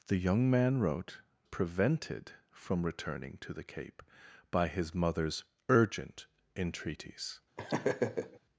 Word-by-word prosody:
The 100 Hz, -, +3 dB
young 95 Hz, +8 st, +4 dB
man 125 Hz, +1 st, +5 dB
wrote 75 Hz, -, -1 dB, 0.2 s
prevented 95 Hz, -, -1 dB, 0.2 s
from 85 Hz, -3 st, -2 dB
returning 70 Hz, -5 st, -5 dB
to -, -, -9 dB
the -, -, -11 dB
Cape -, -, -12 dB, 0.5 s
by 85 Hz, -1 st, +3 dB
his 85 Hz, -1 st, -4 dB
mother's 85 Hz, -3 st, 0 dB, 0.2 s
urgent 115 Hz, -2 st, +4 dB, 0.3 s
entreaties. 85 Hz, -3 st, -6 dB
90 Hz, 105 wpm, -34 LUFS, 85-115 Hz, 0.5 s, man